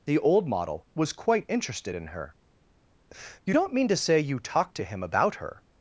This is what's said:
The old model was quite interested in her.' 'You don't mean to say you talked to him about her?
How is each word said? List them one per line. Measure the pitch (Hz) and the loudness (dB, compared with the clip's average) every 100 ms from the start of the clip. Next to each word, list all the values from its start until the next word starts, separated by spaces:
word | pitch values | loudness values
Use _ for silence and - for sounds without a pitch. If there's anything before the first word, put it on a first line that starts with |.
| - | 0
The | 147 | 2
old | 151 196 170 | 4 4 2
model | 92 85 78 _ | -2 -2 -6 _
was | 156 156 | -4 -4
quite | - - 226 - | -2 0 0 0
interested | 233 - 113 101 | -4 -4 -8 -8
in | 90 80 | -8 -8
her.' | 87 73 _ _ _ _ _ _ _ _ - - - - | -10 -12 _ _ _ _ _ _ _ _ -20 -18 -10 2
'You | |
don't | 285 381 | 2 2
mean | 262 254 | 0 2
to | 180 | 2
say | - 160 | 4 4
you | 143 131 | 2 -4
talked | - 208 220 | -2 0 0
to | - | -6
him | 92 101 | -8 -6
about | 92 95 190 - | -2 2 2 0
her? | - - _ _ | -12 -14 _ _